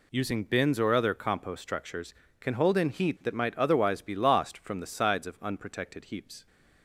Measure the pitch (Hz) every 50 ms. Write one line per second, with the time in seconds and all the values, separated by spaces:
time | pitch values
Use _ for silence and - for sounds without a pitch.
0 | _ _ - 123 131 - 123 110 98 - 120 123 135 147 139 110 113 107 117 123
1 | 117 107 95 - - 110 101 87 - 98 87 - - - - 80 - - - 87
2 | 85 - - - _ _ _ _ - 135 120 110 151 185 196 190 170 147 123 -
3 | 185 165 - - - 120 110 113 120 113 - - 131 143 165 131 107 98 98 90
4 | - - 101 95 117 135 131 98 80 - - - _ - 104 90 85 - - -
5 | 113 107 101 90 80 90 - - - 104 101 - - 101 - 101 90 - - -
6 | - - - - - - - - - _ _ _ _ _ _ _